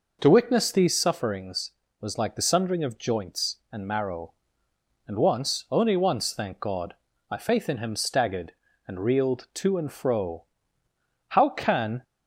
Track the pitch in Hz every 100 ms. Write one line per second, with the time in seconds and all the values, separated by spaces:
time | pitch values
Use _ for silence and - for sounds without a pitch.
0 | _ _ 143 208 - 240 - 196 175 -
1 | 175 165 117 98 92 92 - _ _ _
2 | 107 107 104 - - 175 185 180 147 -
3 | - 110 95 - - - _ 113 98 107
4 | 101 85 82 _ _ _ _ _ _ _
5 | - 104 175 123 139 - - 147 226 185
6 | 185 123 - - 101 95 107 95 87 -
7 | _ _ _ 104 - 240 - 127 113 104
8 | - 139 117 92 85 _ _ _ - 92
9 | 104 135 131 127 - - 190 185 147 -
10 | 135 113 92 82 _ _ _ _ _ _
11 | _ _ _ 190 285 - - 160 110 120
12 | _ _